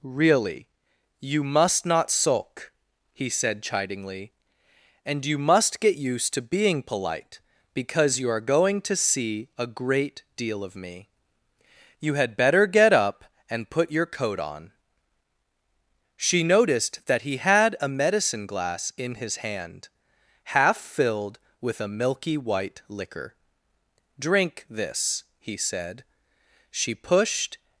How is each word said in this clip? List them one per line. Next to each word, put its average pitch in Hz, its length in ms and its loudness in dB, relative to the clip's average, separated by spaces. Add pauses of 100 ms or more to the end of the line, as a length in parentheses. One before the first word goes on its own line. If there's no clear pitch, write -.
"Really, 131 640 2 (520)
you 143 240 -2
must 151 420 2
not 165 240 0
sulk," - 640 -2 (400)
he 131 160 -6
said 110 320 -2
chidingly, 98 680 -6 (760)
"and 143 200 -4
you 147 120 0
must 160 420 4
get 202 160 4
used 127 380 -2
to 131 80 -2
being 175 400 0
polite 92 580 -6 (340)
because 131 460 0
you 127 100 -2
are 110 120 -2
going 175 400 2
to 196 140 -4
see 113 640 -2
a 123 100 -4
great 135 560 -2 (120)
deal 107 280 -6
of 92 120 -12
me. 92 340 -14 (920)
You 151 160 -2
had 123 200 0
better 156 300 6
get 214 280 6
up 101 320 2 (240)
and 113 200 -6
put 160 220 0
your 160 160 0
coat 107 320 -4
on." 76 340 -10 (1400)
She 175 260 2
noticed 170 640 2
that 123 160 0
he 139 160 -6
had 208 420 4
a 143 80 -2
medicine 139 600 -2
glass 90 500 -6
in 123 180 -6
his 113 220 -6
hand, 90 520 -10 (560)
half 147 320 4
filled 107 640 -2 (220)
with 120 180 -4
a 107 80 -4
milky 127 500 -4
white 101 500 -4
liquor. 95 480 -10 (840)
"Drink 175 480 -2
this," - 560 -4 (160)
he 104 180 -8
said. 92 480 -8 (680)
She - 240 -4
pushed - 640 0 (220)